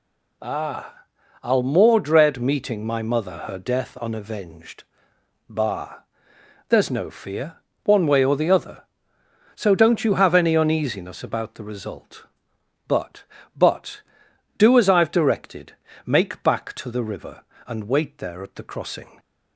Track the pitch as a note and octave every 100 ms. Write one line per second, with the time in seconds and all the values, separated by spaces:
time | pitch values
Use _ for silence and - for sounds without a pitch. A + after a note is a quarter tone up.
0 | _ _ _ _ B2 C#3+ D#3 B2 - -
1 | _ _ _ _ B2 C3+ B2+ D#3 A3+ A3
2 | D3 D#3+ D3+ B2 B2 C#3+ - G#2+ A2 A2+
3 | A2 A#2+ F#2+ E2 F2 F#2+ F#2+ B2 B2 -
4 | A#2 A2 G#2 G#2+ F2 E2 - - _ _
5 | _ _ _ _ _ G#2+ G#2+ F#2 C#2+ -
6 | _ _ _ _ _ _ _ D#3+ - A#2+
7 | E2+ - - G2 D#3 - _ _ - G3+
8 | D#3+ C#3 C3 C#3+ D#3+ F#3 - - _ _
9 | _ _ _ _ _ - G#3+ G3 A3 A#3
10 | A3+ E3 F#3+ F3 E3+ D#3+ D#3 D#3+ C#3+ F#2+
11 | F2 - G#2 A2+ A2 - G#2 G2+ G#2 D2
12 | _ - - _ _ _ _ _ - B2+
13 | - - _ - - C#3 E3 - - -
14 | _ _ _ _ _ _ A3 B3+ F#3+ F3+
15 | E3 F3 D3 A2 - D2+ C#2+ _ _ -
16 | - C#3+ G3+ _ D#3 A#2 - - B2+ A#2+
17 | A2 G2 D2+ C#2+ _ _ - A2+ G#2 C#3
18 | D#3+ _ F#2 F2 G2 - - - F#2 -
19 | - - _ _ _